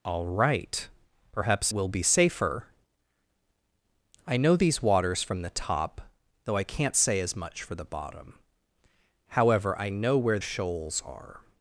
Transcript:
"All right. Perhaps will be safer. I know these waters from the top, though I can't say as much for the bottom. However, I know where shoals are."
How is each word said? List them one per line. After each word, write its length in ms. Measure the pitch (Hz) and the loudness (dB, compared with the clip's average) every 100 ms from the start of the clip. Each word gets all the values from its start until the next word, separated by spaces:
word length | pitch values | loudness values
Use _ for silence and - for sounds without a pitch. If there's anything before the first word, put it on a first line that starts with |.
"All 220 | 92 85 | -4 -4
right. 600 | 87 95 135 120 - - - _ _ _ _ | -4 0 2 0 -4 -10 -10 _ _ _ _
Perhaps 420 | - 101 101 - | -4 0 2 0
will 180 | 107 95 | -2 -2
be 140 | 95 | 0
safer. 640 | - - 175 - 87 69 - _ _ _ _ _ _ _ _ _ _ _ _ _ _ _ - | 2 4 4 2 -4 -4 -10 _ _ _ _ _ _ _ _ _ _ _ _ _ _ _ -4
I 100 | 123 | 2
know 200 | 147 175 | 4 6
these 260 | 180 - | 4 2
waters 400 | 113 95 90 90 | 4 4 2 -2
from 200 | - 92 | -4 -4
the 80 | 87 | -4
top, 500 | - - 76 80 - - _ _ _ | -6 -2 -2 -2 -8 -20 _ _ _
though 120 | - 101 | -2 -2
I 60 | |
can't 340 | 98 - 139 | -2 -2 0
say 240 | - - 98 | 2 2 2
as 160 | 90 | -2
much 280 | 90 85 - | -6 -10 -12
for 120 | - | -12
the 100 | 82 | -10
bottom. 500 | 80 76 73 - - - _ _ _ _ _ _ _ _ _ | -8 -8 -10 -12 -18 -20 _ _ _ _ _ _ _ _ _
However, 480 | - 117 107 98 - | 4 6 6 2 -2
I 100 | 101 | -4
know 280 | 101 113 139 | -2 2 2
where 220 | 120 104 | 2 0
shoals 600 | - - 92 85 78 - | -2 -4 -4 -4 -6 -8
are." 360 | - - - - _ _ | -8 -16 -18 -20 _ _